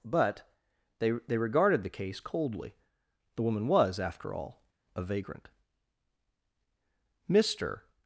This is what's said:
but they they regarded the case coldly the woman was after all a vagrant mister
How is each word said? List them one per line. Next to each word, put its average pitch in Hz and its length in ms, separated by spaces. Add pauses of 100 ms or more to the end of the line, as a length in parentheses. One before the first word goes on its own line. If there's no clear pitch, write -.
but 110 460 (500)
they 113 120 (160)
they 120 100
regarded 127 460
the 92 60
case 98 300
coldly 120 560 (600)
the 117 80
woman 110 240
was 113 320
after 95 340
all 92 300 (320)
a 92 80
vagrant 101 480 (1800)
mister 170 580 (180)